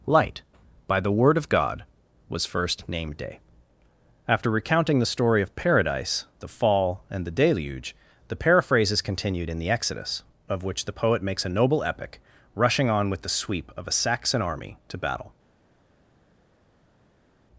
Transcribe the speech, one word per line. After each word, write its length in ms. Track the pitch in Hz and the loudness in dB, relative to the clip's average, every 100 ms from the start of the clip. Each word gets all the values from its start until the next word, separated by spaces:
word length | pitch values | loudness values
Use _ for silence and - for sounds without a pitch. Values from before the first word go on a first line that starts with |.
| - | 4
Light, 340 | 156 104 - _ _ - - - | 4 4 -6 _ _ -20 -20 -2
by 120 | 95 | 0
the 120 | 98 | 2
Word 260 | 104 131 156 | 4 4 4
of 100 | 143 | 2
God, 360 | 90 67 - - _ _ _ _ | 2 2 -4 -14 _ _ _ _
was 200 | 87 | -6
first 420 | - 90 87 - - | -4 -2 -2 -4 -6
named 300 | 85 80 73 | -6 -6 -8
day. 240 | 67 - _ - _ _ _ _ _ _ - | -12 -12 _ -20 _ _ _ _ _ _ 0
After 200 | 113 120 | 0 2
recounting 500 | 110 - 165 165 139 | 0 2 2 4 2
the 60 | |
story 380 | 113 - 120 110 | 2 2 4 4
of 140 | 95 - | 2 -2
Paradise, 680 | 175 143 80 67 - - - _ | 2 4 2 -2 -4 -6 -6 _
the 80 | 87 | -16
Fall, 560 | - 113 98 92 90 _ | 0 4 4 2 -2 _
and 160 | 98 87 | -6 -4
the 60 | |
Deluge, 640 | 87 160 110 71 65 - - _ _ _ | 0 2 2 -4 -10 -12 -16 _ _ _
the 80 | - | -2
Paraphrase 560 | 160 175 - 123 101 | 4 4 4 2 4
is 100 | 104 | 0
continued 480 | - 95 104 90 82 | -2 -4 -2 -4 -4
in 80 | 82 | -4
the 140 | 82 | -2
Exodus, 520 | 120 - 55 - - _ _ _ | 0 -2 -6 -8 -10 _ _ _
of 120 | 95 | -6
which 220 | 92 90 | -4 -6
the 80 | - | -8
poet 300 | - 113 113 | -2 0 0
makes 240 | 98 98 92 | -2 -4 -2
a 40 | |
noble 320 | 92 131 151 | 2 2 2
epic, 380 | 82 - - - _ _ _ | -2 -6 -12 -16 _ _ _
rushing 360 | 98 117 - 127 | 0 0 2 2
on 180 | 107 101 | 2 0
with 140 | 95 | -2
the 60 | - | -4
sweep 420 | - - 92 - | -4 -2 -6 -6
of 120 | - 92 | -12 -4
a 80 | |
Saxon 480 | - 120 120 - 123 | -2 0 -2 -2 -2
army 340 | 90 76 50 - _ | -2 -4 -10 -16 _
to 100 | 87 | -6
battle. 340 | 73 62 - _ _ _ _ _ _ _ _ _ _ _ _ _ _ _ _ _ _ _ _ _ _ | -6 -6 -10 _ _ _ _ _ _ _ _ _ _ _ _ _ _ _ _ _ _ _ _ _ _